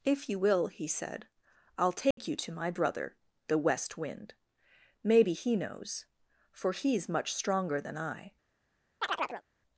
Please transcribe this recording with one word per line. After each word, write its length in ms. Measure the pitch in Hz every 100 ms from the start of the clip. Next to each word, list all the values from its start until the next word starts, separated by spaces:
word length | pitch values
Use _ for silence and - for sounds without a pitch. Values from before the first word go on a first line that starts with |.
"If 240 | - 277 -
you 120 | 196
will," 260 | 202 185
he 220 | 175 - 156
said, 400 | - - - - _ _ _ _ -
"I'll 140 | 180
take 360 | - 269 - -
you 80 |
to 160 | - -
my 200 | 165 170
brother, 460 | 175 160 - 67 _ _ _ -
the 100 | 156
West 400 | 151 127 - -
Wind. 340 | 151 - - - _ _ _ _ _ _
Maybe 300 | 208 233 226
he 260 | - 247 220
knows, 480 | 120 - - - - _ _ _ _
for 180 | - 190
he's 380 | 185 277 226 -
much 240 | 160 -
stronger 480 | - - 190 180 143
than 160 | 143 151
I. 340 | 160 123 190 _ _ _ _ _ _ _ - 349 330 233 _ _ _